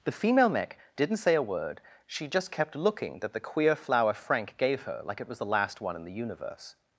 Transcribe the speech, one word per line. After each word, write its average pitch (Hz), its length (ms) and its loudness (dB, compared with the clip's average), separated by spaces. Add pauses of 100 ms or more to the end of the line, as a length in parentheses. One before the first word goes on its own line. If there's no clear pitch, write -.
The 131 80 -2
female 240 380 4
mech 110 300 -2 (160)
didn't 180 220 2
say 175 160 4
a 151 80 4
word. 80 400 -4 (240)
She - 200 -8
just 185 260 -2
kept 156 220 -2
looking 143 460 -2
that 104 140 -6
the 92 60 -4
queer 156 360 2
flower 117 380 2
Frank 113 420 -2
gave 135 280 0
her 64 200 -8
like 101 160 -6
it 120 80 -8
was 113 120 -10
the 110 60 -2
last 101 360 0
one 90 140 -4
in 82 100 -10
the 90 60 -12
universe. 104 640 -8 (220)